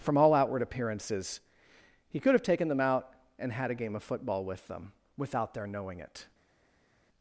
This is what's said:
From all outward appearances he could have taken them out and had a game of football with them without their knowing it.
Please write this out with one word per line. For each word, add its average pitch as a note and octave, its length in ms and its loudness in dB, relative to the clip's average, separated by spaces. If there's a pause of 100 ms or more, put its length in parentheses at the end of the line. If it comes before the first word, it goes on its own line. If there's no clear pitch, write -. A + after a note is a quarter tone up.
From D3 160 2
all D#3 160 8
outward C3 300 2
appearances G#2+ 760 -4 (680)
he D#3 100 -6
could C4 140 6
have B3 80 6
taken F3 260 2
them C#3 140 0
out C3 300 2 (280)
and B2 140 -4
had B2 180 -4
a B2 40 -2
game A2+ 200 -4
of G#2+ 80 -6
football G2+ 400 -4
with F#2 240 -8
them F#2 240 -12 (240)
without A2+ 380 -4
their G#2 140 -8
knowing F#2+ 340 -8
it. - 300 -18 (920)